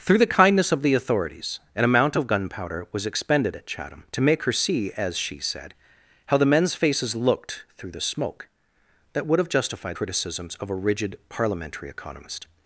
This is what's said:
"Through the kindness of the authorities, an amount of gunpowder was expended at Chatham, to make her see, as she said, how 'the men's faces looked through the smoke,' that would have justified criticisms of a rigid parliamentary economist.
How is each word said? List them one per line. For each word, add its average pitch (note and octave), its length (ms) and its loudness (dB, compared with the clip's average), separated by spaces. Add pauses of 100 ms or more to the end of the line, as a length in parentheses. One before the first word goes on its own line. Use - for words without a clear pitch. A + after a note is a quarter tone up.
"Through F#3+ 140 6
the A3+ 80 8
kindness G3 460 6
of C#3+ 100 2
the C#3 140 4
authorities, F2+ 640 -2 (160)
an A2 80 0
amount B2 320 4
of C#3+ 100 0
gunpowder F#2 680 -4
was G2+ 140 -4
expended A2+ 500 0
at - 120 -14
Chatham, D2 460 -12
to - 80 -2
make D3+ 220 4
her B2+ 80 2
see, A#2 460 0
as F#2 180 -2
she - 240 -8
said, - 360 -8 (500)
how C#3+ 120 2
'the C#3 100 6
men's D#3 260 4
faces C3+ 420 0
looked - 500 0 (120)
through F2+ 140 -12
the D#2+ 100 -12
smoke,' - 480 -6 (640)
that - 140 -4
would D#3+ 120 4
have E3+ 120 -2
justified G#2+ 480 -2
criticisms F2+ 600 -6
of G2+ 120 -8
a F#2+ 60 -2
rigid G2+ 420 -2 (120)
parliamentary F2 600 -4
economist. - 580 -14 (180)